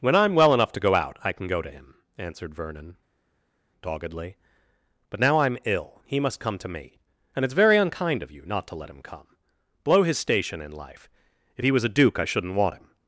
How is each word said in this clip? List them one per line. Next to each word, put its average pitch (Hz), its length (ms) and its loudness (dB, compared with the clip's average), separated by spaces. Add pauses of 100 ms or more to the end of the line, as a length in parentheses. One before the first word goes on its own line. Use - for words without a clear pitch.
'When 131 140 2
I'm 208 180 4
well 160 180 8
enough 120 200 4
to - 80 -8
go 95 160 4
out 73 280 -2
I 98 80 -2
can 92 140 -8
go 87 160 -2
to 78 80 -10
him,' 67 240 -20 (240)
answered 85 380 -10
Vernon, 80 400 -12 (880)
doggedly; 82 560 -8 (720)
'but 101 100 -12
now 143 200 4
I'm 127 260 0
ill 95 400 -4
he 139 120 -4
must 139 220 -2
come 104 200 -4
to - 80 -12
me; 76 300 -12 (380)
and 135 80 -2
it's 131 100 -4
very 214 220 6
unkind 170 460 -2
of 71 100 -14
you 71 140 -20
not 98 220 -4
to 90 80 -12
let 78 140 -12
him 71 120 -20
come. - 260 -18 (560)
Blow 185 200 4
his 165 140 0
station 95 440 -2
in 73 100 -12
life! 73 380 -16 (480)
If 123 80 -4
he 131 80 2
was 131 120 2
a 110 120 -4
duke 135 240 4
I 87 60 -2
shouldn't 90 280 -6
want 98 220 0
him.' - 140 -20 (180)